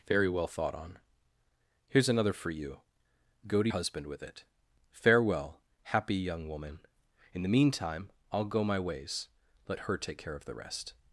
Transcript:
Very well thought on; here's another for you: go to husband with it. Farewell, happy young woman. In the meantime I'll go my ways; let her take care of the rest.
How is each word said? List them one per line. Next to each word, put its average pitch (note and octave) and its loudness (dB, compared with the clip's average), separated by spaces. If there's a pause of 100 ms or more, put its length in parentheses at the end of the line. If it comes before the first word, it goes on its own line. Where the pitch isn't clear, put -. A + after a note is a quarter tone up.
Very G2+ 4
well F2 0
thought D2 -4
on; E2 -12 (880)
here's C3 4
another A2 4
for - -6
you: D2 -8 (680)
go G#2 4
to A2+ 4
husband F2 -2
with C#2+ -10
it. - -16 (460)
Farewell, A2+ 4 (220)
happy G#2+ 0
young F2 -4
woman. D2+ -10 (540)
In F2+ -4
the F2+ 0
meantime G2+ 2 (220)
I'll G#2 0
go G2+ 0
my G2+ 0
ways; D#2 -6 (400)
let F#2+ -6
her F#2+ -4
take - -8
care D#2 -10
of C#2+ -14
the A#1 -10
rest. - -12 (180)